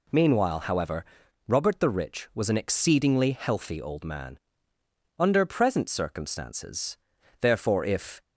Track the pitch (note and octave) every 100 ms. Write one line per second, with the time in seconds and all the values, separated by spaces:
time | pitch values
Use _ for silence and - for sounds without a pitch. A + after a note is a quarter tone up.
0 | _ D3 E3 A#2 F#2 D#2+ - F2+ E2 D#2+
1 | - - _ _ - B2+ F3+ - D3+ F#2
2 | D#2 - - - G#2 A2 - - E3+ D3
3 | C#3 C3 C3 B2+ - G#2+ - D#2+ C#2+ D2+
4 | E2 D2 C2 A#1 _ _ _ _ _ _
5 | _ - F#3 G3 F#3 - B3 F#3 - -
6 | D#2 - D2+ - B1 - - - - -
7 | _ _ _ _ A#2+ A2+ - G2 E2+ F#2+
8 | - - _